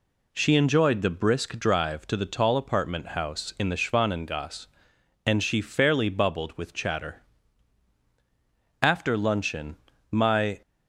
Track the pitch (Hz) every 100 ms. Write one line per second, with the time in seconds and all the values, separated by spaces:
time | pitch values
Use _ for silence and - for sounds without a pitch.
0 | _ _ _ - - 147 143 147 156 110
1 | 95 87 104 131 - 117 113 92 80 78
2 | - 104 95 - 113 131 131 107 80 85
3 | 73 85 76 76 - - 98 87 - 117
4 | 113 85 82 78 71 - - _ _ _
5 | _ _ - 107 - 113 - - 139 147
6 | 107 95 98 82 80 - 87 - - 78
7 | 78 - _ _ _ _ _ _ _ _
8 | _ _ _ _ _ _ _ _ 143 175
9 | - 110 107 104 - 80 76 76 _ _
10 | _ 107 113 110 107 98 _ _